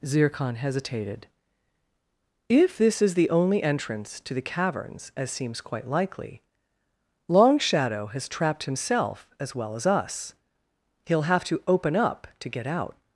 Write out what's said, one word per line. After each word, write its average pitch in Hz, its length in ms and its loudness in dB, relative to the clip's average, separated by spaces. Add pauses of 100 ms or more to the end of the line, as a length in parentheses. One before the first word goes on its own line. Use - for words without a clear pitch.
Zircon 143 500 0
hesitated. 117 720 -6 (1200)
"If 311 280 6
this 220 240 4
is 202 120 4
the 170 160 4
only 180 320 4
entrance 139 600 -4
to - 120 -10
the 127 80 -2
caverns, - 760 -6
as 131 160 -4
seems 117 300 -6
quite 113 260 -8
likely, 175 540 -4 (840)
Long 240 320 6
Shadow 110 480 0
has 123 200 -8
trapped - 360 -2
himself 135 640 -2 (100)
as - 160 -8
well 110 200 -6
as 117 100 -8
us. 170 480 -2 (720)
He'll 160 180 0
have 175 220 0
to - 220 -2
open 180 280 2
up - 320 0 (120)
to - 100 -10
get 117 180 -6
out." 151 280 -4 (200)